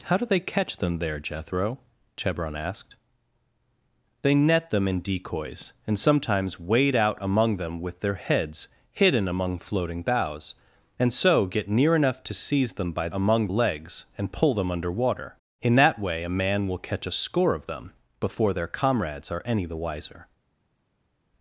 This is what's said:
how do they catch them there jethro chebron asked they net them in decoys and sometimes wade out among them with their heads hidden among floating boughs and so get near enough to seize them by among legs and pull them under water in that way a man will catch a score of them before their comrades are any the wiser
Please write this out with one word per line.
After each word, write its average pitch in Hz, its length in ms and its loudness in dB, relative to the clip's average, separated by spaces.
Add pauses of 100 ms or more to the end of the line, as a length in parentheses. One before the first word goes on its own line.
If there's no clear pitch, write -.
how 190 120 2
do 220 80 0
they 196 140 2
catch - 380 -4
them 87 200 0
there 80 220 -2
jethro 90 580 -4 (400)
chebron 82 380 -4
asked 78 400 -6 (1300)
they 143 100 4
net 160 380 4
them 98 160 2
in 92 140 0
decoys 87 720 -4 (120)
and 107 140 0
sometimes 107 600 2
wade 123 360 2
out 107 260 2
among 104 360 2
them 85 220 -4
with 87 200 -6
their 101 160 0
heads 85 520 -2 (220)
hidden 135 380 2
among 90 320 0
floating 87 420 -2
boughs 82 540 -2 (420)
and 123 160 2
so 143 320 4
get 98 240 -4
near 139 260 4
enough 139 280 2
to - 100 -6
seize 131 400 0
them 87 200 -2
by 85 200 -2
among 101 360 2
legs 90 560 -2 (140)
and 101 120 -4
pull 143 220 2
them 92 160 0
under 87 220 -2
water 104 440 -4 (260)
in 120 140 4
that 143 220 4
way 87 240 -2
a 87 80 -4
man 98 380 0
will 92 100 -2
catch - 300 -6
a 87 100 -4
score 175 380 0
of 76 100 -10
them 65 280 -10 (260)
before 101 340 0
their 85 140 -2
comrades 90 640 -2
are 85 140 -4
any 107 200 0
the 82 100 -8
wiser 80 520 -8 (1120)